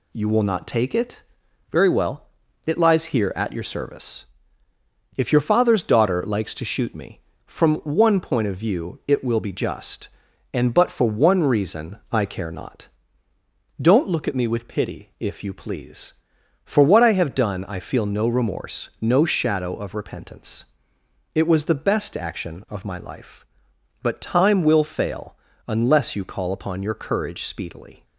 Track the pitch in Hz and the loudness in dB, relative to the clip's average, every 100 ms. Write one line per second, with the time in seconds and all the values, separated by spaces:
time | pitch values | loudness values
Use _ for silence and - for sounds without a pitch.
0 | _ - 107 110 104 90 - 120 131 226 | _ -4 2 2 2 -2 -2 -2 0 -2
1 | 247 - _ _ _ _ _ 160 190 120 | -4 -8 _ _ _ _ _ 2 2 2
2 | 90 143 _ _ _ _ - 160 165 165 | 0 -4 _ _ _ _ -4 2 4 4
3 | - 123 101 - 101 - - 82 64 - | 2 0 0 -2 -4 -6 -8 -8 -8 -12
4 | - - - _ _ _ _ _ _ _ | -16 -16 -20 _ _ _ _ _ _ _
5 | _ - 127 147 - 214 240 220 - 117 | _ -4 2 2 4 2 4 2 4 4
6 | 107 90 101 104 107 - - - 120 80 | 4 0 -2 -4 -4 -6 -6 -4 -4 -6
7 | 64 - _ _ _ - 160 151 151 156 | -14 -18 _ _ _ 0 2 2 -2 2
8 | 226 196 - 123 107 92 110 90 85 - | 4 2 0 0 0 -2 -2 -2 -4 -8
9 | - 143 127 113 107 92 107 69 - - | 0 0 2 -2 -2 -4 -4 -4 -10 -12
10 | - _ _ _ _ 123 123 120 175 - | -14 _ _ _ _ 0 2 2 2 2
11 | 117 107 156 190 147 113 92 78 80 98 | 0 4 4 4 2 2 0 -6 -10 -12
12 | _ 110 101 - 82 82 53 - - _ | _ -2 -2 -4 -6 -8 -12 -16 -20 _
13 | _ _ _ _ _ _ _ - 135 208 | _ _ _ _ _ _ _ 0 6 6
14 | 214 165 - 127 120 113 - - 110 80 | 4 -2 -2 -2 0 -2 -4 -4 -4 -6
15 | - _ 101 - 101 95 110 87 67 - | -16 _ -6 -4 -8 -8 -8 -8 -8 -16
16 | - _ _ _ _ _ _ - 139 214 | -18 _ _ _ _ _ _ 4 6 8
17 | 240 190 156 123 110 92 95 98 - 127 | 6 4 0 0 0 -2 -4 -8 -2 -2
18 | 104 101 117 120 113 87 - - - _ | 0 0 0 0 0 -4 -8 -12 -14 _
19 | 113 127 165 - 117 98 90 92 98 107 | 2 2 2 0 -2 -2 -4 -6 -6 -8
20 | - 87 85 - - - - _ _ _ | -8 -12 -12 -14 -12 -14 -16 _ _ _
21 | _ _ _ 156 160 160 147 147 190 208 | _ _ _ -2 2 2 2 0 2 0
22 | - - 82 - 82 82 - 104 101 90 | -2 -6 -8 -8 -10 -10 -10 -8 -8 -8
23 | 82 80 - - _ _ _ _ _ _ | -10 -14 -16 -20 _ _ _ _ _ _
24 | 120 113 - 175 196 196 151 156 147 - | -4 -2 -2 2 4 4 4 4 2 -2
25 | 87 - - _ _ _ - 113 120 151 | -4 -4 -12 _ _ _ -4 0 4 2
26 | - 101 95 - 90 95 101 92 98 110 | 2 -6 -6 -6 -4 -4 -6 -6 -6 -6
27 | - 104 78 87 - - 87 - - - | -4 -4 -4 -8 -10 -8 -8 -10 -20 -20
28 | _ | _